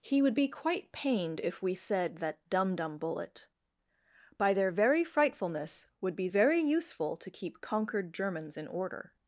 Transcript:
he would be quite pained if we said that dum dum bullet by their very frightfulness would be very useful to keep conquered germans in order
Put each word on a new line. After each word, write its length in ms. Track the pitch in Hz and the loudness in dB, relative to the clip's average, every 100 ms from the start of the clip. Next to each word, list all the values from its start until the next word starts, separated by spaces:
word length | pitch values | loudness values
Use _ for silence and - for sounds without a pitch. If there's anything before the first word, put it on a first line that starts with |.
he 200 | - 277 | 2 4
would 120 | 277 | 4
be 140 | 220 277 | 4 0
quite 440 | - 320 349 - | 0 -2 -2 -6
pained 480 | - 277 226 165 160 | -4 0 0 0 -2
if 200 | 175 - | -4 -2
we 140 | 190 | -4
said 420 | 185 - 196 175 - | -2 -2 0 0 -2
that 220 | 160 - _ | -6 -6 _
dum 260 | 185 190 | 0 2
dum 220 | 175 160 151 | 0 -4 -4
bullet 500 | 160 - - - - _ _ _ _ _ _ _ - - | -4 -4 -6 -10 -14 _ _ _ _ _ _ _ -20 0
by 160 | 196 | 2
their 180 | 196 190 | 4 2
very 320 | 175 226 311 | 4 4 4
frightfulness 840 | 330 - 294 - 180 156 151 - - _ | 2 4 2 2 -4 -2 -4 -4 -4 _
would 140 | 190 | -4
be 120 | 175 | -2
very 360 | 185 202 247 330 | 0 4 4 4
useful 560 | 302 320 330 - 151 160 | 2 2 0 -4 -4 -4
to 120 | - | -10
keep 300 | - 175 - | -8 -10 -8
conquered 520 | - 214 220 208 175 | -4 -2 0 -2 -4
germans 420 | 170 196 165 156 | -4 -4 -4 -8
in 120 | 151 156 | -8 -6
order 460 | 175 185 - - _ | -6 -6 -8 -14 _